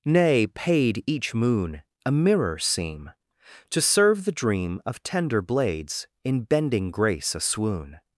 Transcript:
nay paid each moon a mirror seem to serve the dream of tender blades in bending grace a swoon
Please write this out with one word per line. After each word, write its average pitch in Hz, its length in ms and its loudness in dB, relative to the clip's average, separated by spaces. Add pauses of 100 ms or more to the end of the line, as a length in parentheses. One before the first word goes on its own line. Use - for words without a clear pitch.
nay 151 440 4
paid 113 580 0
each 143 300 -4
moon 104 480 0 (220)
a 127 60 0
mirror 147 460 2
seem 78 540 -6 (580)
to 160 120 -2
serve 202 440 4
the 202 60 0
dream 92 540 -2
of - 180 -8
tender 156 380 -2
blades 92 680 -4 (160)
in 131 180 0
bending 120 500 0
grace 101 440 -2
a 80 60 -8
swoon 85 580 -4 (180)